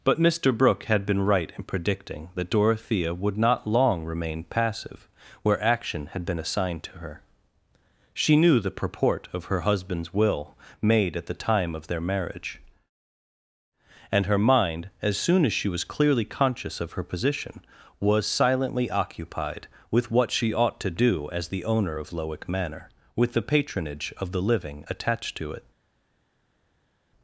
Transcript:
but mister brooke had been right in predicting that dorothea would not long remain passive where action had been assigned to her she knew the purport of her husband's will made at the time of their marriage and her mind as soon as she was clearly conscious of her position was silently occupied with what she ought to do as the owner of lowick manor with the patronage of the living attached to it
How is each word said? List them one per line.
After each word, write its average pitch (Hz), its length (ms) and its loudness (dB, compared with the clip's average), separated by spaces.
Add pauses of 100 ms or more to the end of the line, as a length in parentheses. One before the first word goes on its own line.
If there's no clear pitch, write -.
but 131 160 2
mister 165 320 4
brooke 113 340 4
had 104 200 2
been 101 160 2
right 95 340 2
in 90 80 -10
predicting 87 720 -4
that 87 160 -2
dorothea 107 640 2
would 98 240 -2
not 113 300 2
long 110 360 2
remain 80 400 -4
passive - 640 -4 (360)
where 104 180 2
action 107 500 0
had 90 140 -6
been 85 140 -2
assigned 87 460 -4
to - 140 -18
her 80 260 -12 (880)
she - 240 4
knew 156 240 6
the 92 100 -2
purport - 640 -2
of 90 140 -6
her 90 200 0
husband's 90 460 -2
will 92 440 0 (240)
made 104 360 4
at 80 100 -6
the 90 80 -4
time 90 400 0
of 78 140 -10
their 85 120 -2
marriage 92 600 -6 (1500)
and 101 180 0
her 104 120 2
mind 98 500 2 (140)
as 101 140 0
soon 175 280 2
as 113 80 0
she - 140 -4
was 87 160 -2
clearly 139 420 2
conscious - 540 -2
of 85 140 -6
her 90 100 -4
position 107 560 -4 (400)
was 104 260 4
silently 127 640 0
occupied 80 800 -6 (240)
with 117 220 2
what 120 180 2
she 110 240 0
ought 113 240 0
to 95 120 -2
do 85 400 0
as 87 180 -4
the 95 160 -4
owner 101 340 0
of 76 160 -8
lowick 80 380 -6
manor 85 400 -6 (260)
with 120 160 2
the 120 80 0
patronage 90 760 -4
of 90 140 -4
the 92 100 -2
living 87 460 -2
attached - 480 -6
to 76 160 -6
it - 120 -12 (1600)